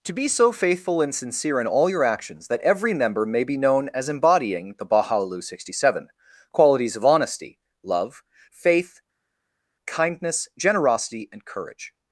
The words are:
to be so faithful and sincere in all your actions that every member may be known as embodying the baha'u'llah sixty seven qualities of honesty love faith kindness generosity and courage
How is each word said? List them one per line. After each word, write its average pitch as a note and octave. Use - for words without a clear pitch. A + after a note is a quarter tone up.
to F3+
be C4
so A#3+
faithful F3+
and C#3+
sincere B2+
in A2+
all C#3
your F#3
actions G#2
that -
every G3
member A2
may A#2
be C#3
known C3+
as C3
embodying B2+
the G2+
baha'u'llah F#2
sixty -
seven -
qualities B2+
of G#2+
honesty C#3
love F#2
faith F3
kindness E3
generosity C3
and G#2
courage -